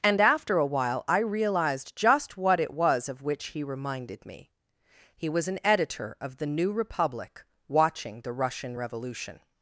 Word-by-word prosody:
And 205 -1 +5
after 215 - +5
a 145 - +4
while 130 -3 -1
I - - +4
realized 200 -10 -1
just 255 0 +4
what 185 -2 +4
it - - -1
was 145 -5 +2
of 135 0 -10
which 145 0 -3
he 150 -2 -6
reminded 135 -2 -7
me. - - -16 0.7
He 160 - -5
was 170 +3 -1
an 190 0 -4
editor 205 -7 +2
of 130 -2 -9
The 155 - -4
New 165 +7 0
Republic 170 - -3 0.2
watching 155 -7 +1
the 120 - -6
Russian 130 -1 -4
Revolution. 120 0 -8
150 Hz, 170 wpm, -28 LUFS, 130-190 Hz, 0.7 s, And